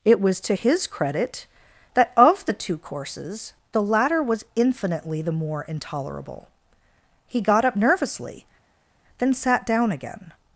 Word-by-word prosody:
It 230 0 +6
was 190 -2 +1
to 205 - 0
his 265 - +1
credit, - - -4 0.5
that 250 -1 +4
of 305 +12 +8
the - - -1
two 180 -5 -5
courses 155 +8 -10 0.2
the 220 - +1
latter 255 +10 +2
was 225 -5 -2
infinitely 185 - -1
the 170 +1 -3
more 155 -2 -4
intolerable. 150 -3 -9 0.8
He 245 -2 -2
got 215 +3 +4
up 255 -4 +2
nervously, 260 - 0 0.7
then 260 +2 +2
sat 250 -1 +1
down 225 -1 +2
again. 165 - -11
215 Hz, 140 wpm, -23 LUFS, 165-250 Hz, 0.8 s, of